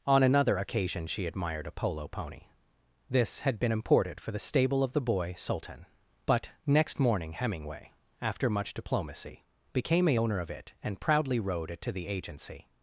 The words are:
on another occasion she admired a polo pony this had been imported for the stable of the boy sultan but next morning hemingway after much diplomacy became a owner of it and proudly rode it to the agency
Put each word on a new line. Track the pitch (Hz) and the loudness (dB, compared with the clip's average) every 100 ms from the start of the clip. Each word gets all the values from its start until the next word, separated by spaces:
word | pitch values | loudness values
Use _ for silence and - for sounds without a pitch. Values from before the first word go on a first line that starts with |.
on | - 139 | 4 6
another | 131 143 120 95 | 6 6 4 2
occasion | 98 113 92 87 80 | 0 0 0 -2 -4
she | - | -2
admired | 87 95 87 78 80 | -2 -2 -2 -2 -6
a | |
polo | - 107 76 73 | -2 -2 -2 -6
pony | - 76 - - _ _ _ _ _ _ | -6 -8 -10 -18 _ _ _ _ _ _
this | 123 113 - | 2 2 0
had | 143 110 | -2 0
been | 117 | 0
imported | 110 - 135 92 - | 0 4 4 4 -6
for | - | -8
the | 104 | -4
stable | - 135 127 135 | 0 2 2 2
of | 135 | 0
the | 147 | 0
boy | 120 95 87 90 | 0 0 -2 -4
sultan | - 87 - 71 - _ _ _ | -2 -2 -4 -14 -16 _ _ _
but | - 120 - _ | 2 2 2 _
next | - 147 - - | 2 2 2 2
morning | 131 101 80 | 2 2 -2
hemingway | 78 123 85 76 73 - _ _ _ | -4 -4 -4 -6 -10 -14 _ _ _
after | 117 - 123 | -6 0 0
much | 104 101 | 0 -2
diplomacy | - - 117 78 - - - _ _ _ | -6 -2 -2 -2 -6 -8 -12 _ _ _
became | 127 - 170 180 | -4 2 2 4
a | |
owner | 117 113 101 | 4 2 0
of | 82 | -4
it | 76 - _ | -8 -12 _
and | - 98 | -8 -4
proudly | - 151 139 123 | 2 2 2 -2
rode | 95 87 80 | 0 -2 -4
it | 85 | -6
to | - | -6
the | 92 87 | -4 -4
agency | 98 85 76 - 71 _ _ | -4 -6 -10 -10 -12 _ _